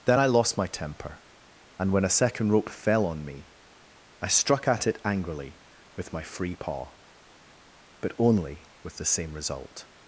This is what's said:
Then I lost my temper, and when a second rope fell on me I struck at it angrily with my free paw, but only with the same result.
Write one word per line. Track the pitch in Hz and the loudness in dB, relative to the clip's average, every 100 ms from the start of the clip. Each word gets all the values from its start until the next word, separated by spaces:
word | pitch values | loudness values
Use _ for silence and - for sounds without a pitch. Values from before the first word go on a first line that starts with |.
Then | - 127 | 4 4
I | 135 | 6
lost | 120 113 - | 4 4 0
my | 92 | -4
temper, | - 76 76 - - - - - - - - | -4 -8 -8 -14 -14 -20 -20 -20 -20 -20 -4
and | 95 | 2
when | 98 | 4
a | 95 | 4
second | - 123 - 107 | 2 2 2 2
rope | 107 - | 2 2
fell | - - 110 | -4 0 2
on | 95 80 | 0 -4
me | 71 71 - - - - - - - - | -10 -12 -16 -20 -20 -20 -20 -20 -20 -10
I | 92 | 0
struck | - - 139 | 0 2 2
at | - 117 117 | 2 0 0
it | - | -2
angrily | 104 98 85 76 67 - - - - - | -2 -2 -4 -8 -10 -16 -20 -20 -16 -12
with | - | -8
my | 82 | -8
free | 80 - 90 | -10 -6 -6
paw, | 87 - 71 64 - - - - - - - - - - - | -6 -8 -8 -10 -16 -20 -20 -20 -20 -20 -20 -20 -20 -20 -8
but | - - | -6 2
only | 117 107 76 69 - - | 4 4 0 -10 -18 -16
with | 87 - | -16 -6
the | |
same | 82 - 80 | -2 -2 -4
result. | 76 - 67 64 - - - | -8 -6 -8 -10 -18 -20 -20